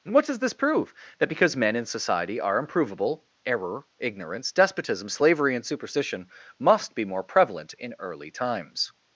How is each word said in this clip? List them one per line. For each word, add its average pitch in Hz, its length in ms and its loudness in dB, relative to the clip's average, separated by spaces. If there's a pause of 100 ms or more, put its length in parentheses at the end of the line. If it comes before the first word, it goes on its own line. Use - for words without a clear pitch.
And 190 80 -6
what 285 120 6
does 262 140 -4
this 247 140 -2
prove? 277 400 0 (260)
That 151 100 2
because 160 260 2
men 110 200 2
in 117 100 -2
society 101 540 -2
are 98 180 0
improvable, 127 680 -2 (200)
error, 110 400 -4 (140)
ignorance, 98 520 -6
despotism, 104 580 2
slavery, 147 460 4
and 117 100 -6
superstition 120 600 -6 (320)
must 202 360 4
be 113 100 -2
more 95 180 -4
prevalent 98 540 2
in 120 220 -12
early 78 320 -10
times. 107 600 -4 (220)